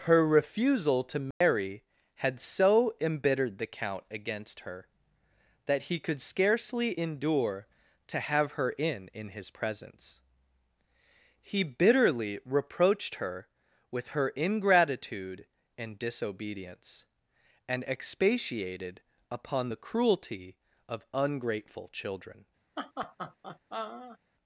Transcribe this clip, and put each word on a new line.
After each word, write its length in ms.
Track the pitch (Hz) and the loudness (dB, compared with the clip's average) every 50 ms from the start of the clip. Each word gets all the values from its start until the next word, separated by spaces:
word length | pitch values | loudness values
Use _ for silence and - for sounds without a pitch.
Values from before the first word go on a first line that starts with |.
| - | 6
Her 220 | 165 165 165 160 | 6 6 6 8
refusal 760 | 156 156 151 143 - - 208 233 277 277 226 156 151 131 127 127 | 8 6 4 4 4 -2 0 2 2 2 2 2 2 2 2 0
to 160 | - - 143 | -2 -4 -4
marry 640 | 139 135 - _ 180 170 131 107 98 95 98 107 _ _ _ _ _ _ _ | -4 -6 0 _ 4 4 4 2 -2 -4 -8 -12 _ _ _ _ _ _ _
had 240 | - - 135 131 123 | -2 -2 -2 2 4
so 560 | - - - - 190 196 214 226 247 233 - _ | 4 4 6 6 6 6 6 6 4 2 -2 _
embittered 600 | 160 160 160 147 - 139 135 131 135 117 95 101 | -2 -2 -2 2 2 2 2 2 0 -2 -2 -8
the 80 | 113 | -10
count 360 | - - - 113 104 98 92 _ _ | -10 -8 -6 -6 -6 -6 -6 _ _
against 520 | 110 107 101 113 110 104 107 - - - | -12 -8 -6 -6 -8 -6 -8 -10 -10 -10
her 260 | - 95 90 92 92 _ _ _ _ _ _ _ _ _ _ _ _ _ _ _ _ | -10 -12 -12 -12 -14 _ _ _ _ _ _ _ _ _ _ _ _ _ _ _ _
that 160 | - 143 139 - | -2 -2 -2 0
he 160 | - 175 160 | -4 -6 -4
could 200 | - - 156 135 | -2 -4 -2 2
scarcely 800 | - - - - 185 202 220 233 - - - 240 240 233 - | 2 0 2 2 2 2 2 2 0 -2 -2 0 -2 -2 -2
endure 680 | 165 165 165 156 135 143 156 160 143 120 107 98 98 104 _ _ _ _ _ _ _ _ | -4 -4 -6 -4 -2 0 2 2 2 2 0 -4 -6 -12 _ _ _ _ _ _ _ _
to 140 | - - 139 | -6 -6 -6
have 320 | 117 - 147 147 151 135 - | -4 0 2 2 2 0 -2
her 160 | - 135 123 - | -4 -4 -2 -2
in 320 | - 151 165 135 101 95 92 _ | -2 -2 -2 -2 -6 -10 -14 _
in 160 | 107 107 101 | -12 -12 -10
his 200 | 92 110 95 | -10 -12 -12
presence. 760 | - _ - - 110 107 - - 98 _ - - - - - _ _ _ _ _ _ _ _ _ _ _ _ _ _ _ _ _ _ _ _ _ _ _ _ | -12 _ -4 -4 -4 -4 -6 -10 -14 _ -12 -12 -12 -12 -14 _ _ _ _ _ _ _ _ _ _ _ _ _ _ _ _ _ _ _ _ _ _ _ _
He 220 | _ - - 202 185 | _ -4 -2 -2 -2
bitterly 760 | 147 123 - 165 208 262 269 247 185 135 117 110 104 101 101 _ | -2 0 4 6 6 6 6 4 4 2 0 -2 -4 -6 -8 _
reproached 720 | 127 135 143 - _ - - 175 190 214 - - - - | 0 0 0 0 _ 0 4 4 4 4 2 -2 -6 -6
her 320 | - 110 92 90 92 - _ _ _ _ _ _ _ _ _ | -6 -6 -6 -6 -10 -14 _ _ _ _ _ _ _ _ _
with 200 | - 123 - - | -8 -8 -8 -4
her 200 | - 151 135 131 - | -2 -2 -2 0 0
ingratitude 1120 | 139 156 190 214 220 190 202 185 175 170 147 131 - - - 117 101 95 92 92 95 - _ _ _ _ _ _ - | -2 -2 -2 -2 0 4 6 6 6 6 4 0 -6 -6 -8 -6 -8 -6 -8 -10 -12 -16 _ _ _ _ _ _ -12
and 180 | 117 113 104 | -10 -10 -8
disobedience, 1080 | 101 120 117 - - 120 107 95 98 107 107 104 98 92 87 87 _ - - - - - _ _ _ _ _ _ _ _ _ _ _ _ | -6 -4 -2 -2 0 -2 -4 -6 -6 -10 -8 -8 -10 -10 -12 -14 _ -8 -8 -8 -8 -10 _ _ _ _ _ _ _ _ _ _ _ _
and 160 | - 127 127 123 | -6 -6 -4 -4
expatiated 1160 | 127 131 - - - - _ 185 202 247 240 - - 127 110 95 92 92 90 92 90 92 - _ _ _ _ _ _ | -6 -6 -2 -2 -2 0 _ 4 4 4 2 -2 -4 -4 -4 -4 -4 -6 -6 -8 -10 -10 -14 _ _ _ _ _ _
upon 400 | 120 120 - - 143 131 123 123 | -12 -10 -6 -4 -2 -2 -2 -2
the 80 | 110 | -6
cruelty 800 | - - - - 226 247 240 196 - - - 113 95 92 92 - _ _ _ _ _ _ - | -8 -10 -4 -2 2 4 4 4 4 0 -6 -6 -10 -10 -14 -18 _ _ _ _ _ _ -10
of 160 | 117 110 - _ - | -10 -10 -8 _ -2
ungrateful 720 | 135 139 143 147 135 123 117 107 107 - - - 95 95 - - | 0 0 0 0 -2 -2 -2 -2 -2 -6 -10 -14 -14 -14 -12 -12
children. 540 | - - 104 98 92 - - 101 - 101 _ _ _ _ _ _ 311 - - _ 277 220 - _ _ 160 165 _ _ - - - _ _ _ 208 220 220 214 233 240 254 247 - _ _ _ _ _ _ | -8 -6 -6 -6 -6 -10 -16 -20 -20 -20 _ _ _ _ _ _ -12 -12 -10 _ -10 -10 -10 _ _ -14 -14 _ _ -18 -18 -18 _ _ _ -10 -8 -8 -8 -12 -16 -16 -18 -20 _ _ _ _ _ _